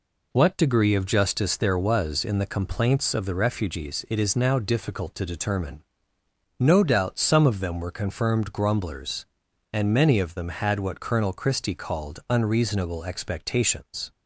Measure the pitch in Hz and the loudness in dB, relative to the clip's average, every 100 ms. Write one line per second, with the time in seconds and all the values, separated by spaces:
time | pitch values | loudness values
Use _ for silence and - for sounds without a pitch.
0 | _ _ _ 120 170 - 147 120 104 101 | _ _ _ 4 4 4 2 4 4 2
1 | 95 107 101 - 98 - 107 90 98 113 | 2 2 2 0 -4 0 0 0 0 0
2 | 80 73 - 101 98 104 95 - 117 139 | 0 -4 -2 -2 -2 -2 -4 0 2 2
3 | - 123 95 90 117 - 101 85 73 - | 0 -2 -2 0 -2 -2 -4 -4 -8 -10
4 | - 107 104 120 127 135 101 117 - 101 | -4 -2 0 0 0 0 0 -2 -2 -6
5 | 87 - 90 87 - 98 73 73 _ _ | -8 -6 -6 -4 -2 -2 -4 -10 _ _
6 | _ _ _ _ _ _ 127 190 165 107 | _ _ _ _ _ _ 4 4 4 2
7 | 92 - - 156 147 101 92 85 87 - | 0 -4 2 4 4 2 -4 -4 -6 -4
8 | 101 - 113 113 107 - 104 107 87 69 | -4 -2 0 0 -2 0 0 0 -2 -8
9 | 69 - - _ _ _ _ 107 104 113 | -10 -10 -12 _ _ _ _ -2 0 4
10 | 156 113 87 90 87 - 104 101 95 90 | 4 4 2 -4 -8 -2 -2 0 -2 -6
11 | - 117 101 - 135 131 - 90 - 80 | -2 0 0 -2 -2 -2 -6 -8 -6 -6
12 | 73 - - 120 107 113 113 101 87 82 | -6 -12 -2 0 2 2 2 0 -2 -4
13 | 87 - - 82 - 123 117 - - - | -6 -8 -6 -6 -2 0 0 -2 -8 -14
14 | - _ | -14 _